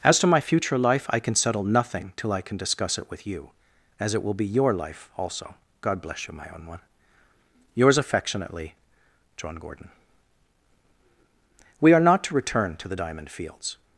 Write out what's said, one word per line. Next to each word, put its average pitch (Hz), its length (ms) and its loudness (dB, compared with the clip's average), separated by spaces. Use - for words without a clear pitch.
As 156 160 6
to 196 80 4
my 170 120 6
future 151 400 0
life, 123 320 2
I 117 80 0
can 113 160 -2
settle 110 280 0
nothing 101 540 0
till 107 160 -4
I 95 80 -4
can - 160 -10
discuss 92 400 -4
it - 140 -12
with - 160 -12
you, 80 220 -10
as 107 160 -2
it 110 80 -2
will 104 100 -2
be 104 120 -2
your 117 280 2
life 78 420 -8
also. - 400 -10
God 98 200 -2
bless - 260 -10
you, - 60 -16
my 78 200 -14
own 80 120 -16
one. 82 140 -14
Yours 131 220 6
affectionately, 92 800 -4
JOHN 82 180 -10
GORDON. 80 340 -16
We 160 140 10
are 165 60 8
not 175 260 6
to - 100 -6
return 107 420 0
to - 100 -14
the 92 80 -6
diamond 80 360 -8
fields. - 500 -12